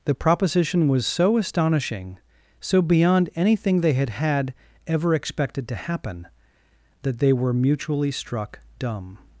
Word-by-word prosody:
The 145 - +1
proposition 170 +1 +2
was 130 -3 +2
so 190 +7 +3
astonishing, 150 - -1 0.4
so 185 - +2
beyond 175 +1 +4
anything 190 0 +2
they 165 -3 +3
had 135 -2 -1
had 140 +2 -1 0.3
ever 165 +1 +1
expected 140 -4 -3
to 120 - -6
happen, 110 - -7 0.8
that 130 -4 -3
they 135 -1 +4
were 125 -1 0
mutually 145 +3 0
struck 105 - -7 0.2
dumb. 105 -5 -7
145 Hz, 135 wpm, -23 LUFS, 125-170 Hz, 0.8 s, beyond